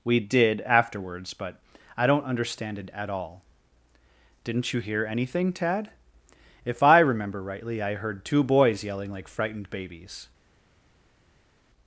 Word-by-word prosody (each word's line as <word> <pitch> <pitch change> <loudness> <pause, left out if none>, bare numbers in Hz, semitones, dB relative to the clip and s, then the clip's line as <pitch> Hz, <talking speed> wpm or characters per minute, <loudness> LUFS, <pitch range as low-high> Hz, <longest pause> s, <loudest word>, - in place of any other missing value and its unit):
"We 120 0 +3
did 110 0 +3
afterwards, 100 -7 +1
but - - -10 0.4
I 120 +1 +3
don't 145 0 +3
understand 120 -4 -4
it 95 -2 -12
at 105 0 -7
all. 90 -2 -8 1.0
Didn't 120 +1 -3
you 125 - 0
hear 110 -1 -2
anything, 130 +12 -2
Tad?" 185 +5 -2 0.8
"If 120 +2 -3
I 160 +4 +11
remember 105 -10 +1
rightly 105 +4 -7
I 100 0 -3
heard 105 -2 -7
two 145 0 +3
boys 135 -6 +4
yelling 100 -1 -7
like 95 -1 -12
frightened 110 -3 -6
babies." 90 -1 -12
110 Hz, 135 wpm, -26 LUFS, 100-125 Hz, 1.0 s, I